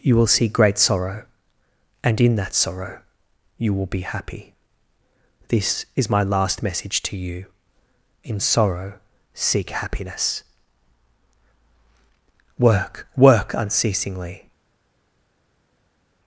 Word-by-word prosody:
You 125 Hz, -4 st, +4 dB
will 115 Hz, 0 st, +4 dB
see 115 Hz, +1 st, +5 dB
great 105 Hz, -2 st, +3 dB
sorrow, 95 Hz, +2 st, +2 dB, 0.8 s
and 115 Hz, -3 st, +1 dB
in 120 Hz, -1 st, +5 dB
that 100 Hz, -3 st, -4 dB
sorrow 95 Hz, +1 st, -1 dB, 0.6 s
you 115 Hz, -3 st, 0 dB
will 95 Hz, -1 st, -2 dB
be 95 Hz, 0 st, -6 dB
happy. 90 Hz, -, -10 dB, 1.0 s
This -, -, 0 dB
is -, -, 0 dB
my 105 Hz, 0 st, +2 dB
last 95 Hz, 0 st, -1 dB
message 95 Hz, -6 st, -2 dB
to 100 Hz, -, -5 dB
you: 90 Hz, 0 st, -8 dB, 0.8 s
in 105 Hz, -3 st, -6 dB
sorrow 100 Hz, -3 st, +1 dB, 0.4 s
seek -, -, 0 dB
happiness. -, -, -4 dB, 2.2 s
Work, 110 Hz, -4 st, +1 dB
work 130 Hz, -6 st, +6 dB
unceasingly. 100 Hz, -4 st, -2 dB
100 Hz, 100 wpm, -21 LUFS, 95-110 Hz, 2.2 s, work